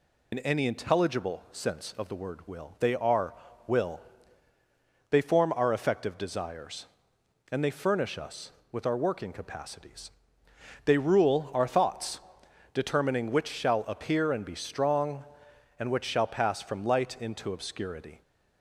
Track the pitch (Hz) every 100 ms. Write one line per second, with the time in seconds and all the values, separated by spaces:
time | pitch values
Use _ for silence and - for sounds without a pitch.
0 | _ _ _ 123 135 147 131 110 - 165
1 | 170 127 92 82 - - 123 78 - -
2 | 104 95 95 82 87 85 78 - 120 123
3 | 113 117 87 - - - - 123 90 80
4 | - - _ _ _ _ _ _ _ _
5 | _ 143 - 165 165 135 123 110 - 107
6 | 104 87 95 101 85 82 76 - - _
7 | _ _ _ _ _ 131 147 - 190 196
8 | 120 - 73 - - _ _ 117 127 120
9 | 170 185 98 87 82 - 76 - - -
10 | - _ _ _ _ _ - - - 143
11 | 139 196 151 143 147 127 123 180 147 -
12 | - - - - - - - - 131 147
13 | 135 127 113 139 - - 135 113 107 104
14 | - 156 156 127 92 85 - - 143 147
15 | 147 143 139 - - - _ _ 117 127
16 | - 123 110 - 113 98 - 101 110 127
17 | 127 - 117 110 - 92 - - 95 80
18 | 78 76 _ _ _ _